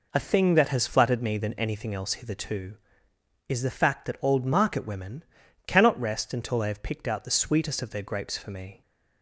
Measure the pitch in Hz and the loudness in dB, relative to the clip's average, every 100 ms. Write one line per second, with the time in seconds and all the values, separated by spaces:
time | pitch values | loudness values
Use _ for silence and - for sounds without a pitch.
0 | _ 143 - 196 185 160 139 131 - - | _ -2 2 4 6 6 4 0 2 4
1 | 120 120 117 107 107 - 110 107 113 98 | 4 2 0 -2 -2 -2 -4 -4 -4 -6
2 | 98 - 117 - - 104 92 101 _ _ | -6 -8 -8 -8 -6 -6 -8 -14 _ _
3 | _ _ _ _ - 127 127 - 143 135 | _ _ _ _ -6 -4 -4 2 0 0
4 | - - 135 135 131 165 214 - 110 98 | -8 -2 2 2 2 2 2 -2 -6 -8
5 | 92 127 _ _ - _ - 185 226 - | -8 -12 _ _ -20 _ 2 6 6 4
6 | 117 110 - 120 - 120 104 104 - - | -2 -2 -4 -6 -2 -2 -2 -4 -6 -6
7 | - 107 - - - 156 156 - 123 104 | -4 -4 -2 -2 2 0 0 -6 -6 -8
8 | 98 101 - - - 95 92 - _ _ | -6 -6 -6 -10 -10 -10 -12 -16 _ _
9 | _ _ | _ _